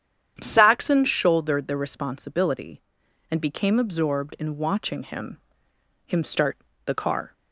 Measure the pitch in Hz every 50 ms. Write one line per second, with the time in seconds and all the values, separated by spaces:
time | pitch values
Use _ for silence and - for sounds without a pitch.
0 | _ _ _ _ _ _ _ - - - - 226 214 208 233 - - - 285 277
1 | 269 - - - - 180 165 165 156 151 143 143 139 - 143 143 143 139 - -
2 | 143 135 123 - - - - 170 190 165 135 - 73 82 80 - _ _ _ _
3 | _ _ _ _ _ _ 165 160 160 151 - - - 196 208 240 247 208 175 165
4 | 160 147 143 139 143 147 - - 156 156 151 147 151 156 185 214 - - 151 143
5 | - - - 80 110 - - _ _ _ _ _ _ _ _ _ _ _ _ _
6 | _ _ - 170 156 - - - 151 139 - _ _ _ _ _ _ - 139 -
7 | - - - - - - _ _ _ _